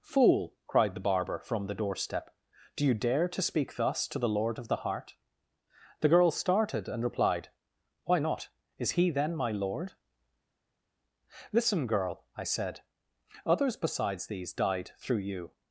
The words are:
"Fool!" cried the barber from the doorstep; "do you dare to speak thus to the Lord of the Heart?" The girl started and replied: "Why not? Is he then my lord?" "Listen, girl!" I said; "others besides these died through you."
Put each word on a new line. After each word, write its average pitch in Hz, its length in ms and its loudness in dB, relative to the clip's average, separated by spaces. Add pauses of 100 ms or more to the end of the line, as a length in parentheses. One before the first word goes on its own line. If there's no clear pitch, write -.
"Fool!" 147 540 4 (100)
cried 107 300 4
the 101 40 -8
barber 95 400 0
from 101 280 -4
the 101 80 -4
doorstep; 98 600 -4 (400)
"do 147 100 0
you 131 80 4
dare 123 340 0
to 180 140 -6
speak - 340 -2
thus 123 320 -2
to - 100 -8
the 120 120 0
Lord 110 280 0
of 117 100 -10
the 117 100 0
Heart?" 107 380 -6 (840)
The 151 100 2
girl 175 220 6
started 185 560 0
and 117 160 -4
replied: 104 460 0 (560)
"Why 175 140 2
not? 147 300 -2 (300)
Is 123 120 -2
he 180 200 2
then 147 240 -2
my 127 160 -2
lord?" 104 420 -2 (1600)
"Listen, 202 340 0
girl!" 95 400 -2 (100)
I 101 80 -8
said; 95 380 -6 (640)
"others 208 300 0
besides 101 520 -4
these 92 260 -6
died 95 460 -2
through 117 200 -2
you." 95 340 -6 (180)